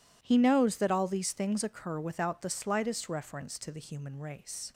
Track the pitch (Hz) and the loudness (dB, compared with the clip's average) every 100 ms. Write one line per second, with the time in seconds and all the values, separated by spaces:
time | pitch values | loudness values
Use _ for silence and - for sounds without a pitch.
0 | _ _ - 247 247 277 240 - 196 190 | _ _ 4 6 8 6 4 2 2 2
1 | 185 190 185 - 196 208 220 - 180 156 | 2 0 -2 -2 -2 0 -2 -6 -6 -4
2 | 160 160 175 170 180 - 202 208 220 226 | -4 -2 -2 -2 -6 -6 -2 0 0 -4
3 | - 160 - 143 139 - - 156 - 143 | -6 -6 -6 -12 -10 -10 -10 -12 -10 -10
4 | 139 139 151 143 - - - | -10 -10 -10 -12 -12 -12 -12